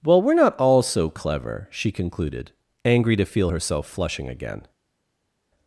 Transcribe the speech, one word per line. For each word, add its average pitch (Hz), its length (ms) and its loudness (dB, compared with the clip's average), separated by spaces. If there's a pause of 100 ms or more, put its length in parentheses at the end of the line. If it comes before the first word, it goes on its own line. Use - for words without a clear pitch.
"Well, 170 180 6
we're 269 120 2
not 311 240 2
all 131 240 4
so 87 280 -2
clever," 65 600 -6
she - 220 -4
concluded, 80 600 -6 (320)
angry 120 340 4
to 98 80 2
feel 92 260 0
herself 78 380 -4
flushing 78 420 -6
again. 55 360 -12 (1000)